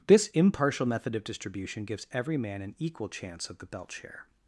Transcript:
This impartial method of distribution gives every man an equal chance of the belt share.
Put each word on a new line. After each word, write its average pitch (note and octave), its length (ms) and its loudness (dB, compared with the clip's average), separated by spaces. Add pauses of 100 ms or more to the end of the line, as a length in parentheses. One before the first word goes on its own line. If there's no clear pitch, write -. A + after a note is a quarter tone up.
This G#3 200 10
impartial D3 580 4
method A#2 300 -2
of G#2 80 -2
distribution G2+ 600 -8
gives G#2 260 -8
every C3 260 -4
man G2+ 240 -6
an G2+ 180 -10
equal D#3 300 -6
chance - 400 -10
of F2 100 -16
the - 60 -14
belt F2+ 260 -12
share. - 340 -14 (240)